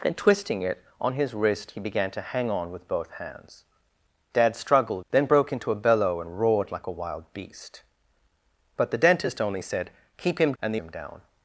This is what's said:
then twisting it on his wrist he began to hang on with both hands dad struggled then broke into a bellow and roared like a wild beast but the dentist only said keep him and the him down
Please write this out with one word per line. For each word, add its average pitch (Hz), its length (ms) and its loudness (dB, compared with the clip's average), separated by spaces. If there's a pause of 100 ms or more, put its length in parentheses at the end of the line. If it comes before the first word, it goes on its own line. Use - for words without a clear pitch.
then - 140 0
twisting 196 480 2
it 92 200 -4 (160)
on 127 140 0
his 131 220 -4
wrist 107 360 0
he - 80 -10
began 98 320 -2
to 101 100 -8
hang 123 280 -4
on 87 220 -4
with 90 180 -14
both 85 300 -4
hands - 460 -14 (680)
dad 117 240 4
struggled 113 540 2
then 139 140 4
broke 143 280 4
into 120 180 -4
a 107 60 0
bellow 104 420 2
and 85 220 -10
roared 110 320 2
like 87 120 -8
a 90 120 -8
wild 82 260 -8 (100)
beast - 500 -14 (920)
but 123 160 0
the 117 80 -2
dentist 170 420 4
only 98 200 -2
said 92 300 -6 (260)
keep 175 240 0
him 147 180 4
and 110 140 -2
the 110 80 -2
him 82 120 -8
down 80 320 -14 (220)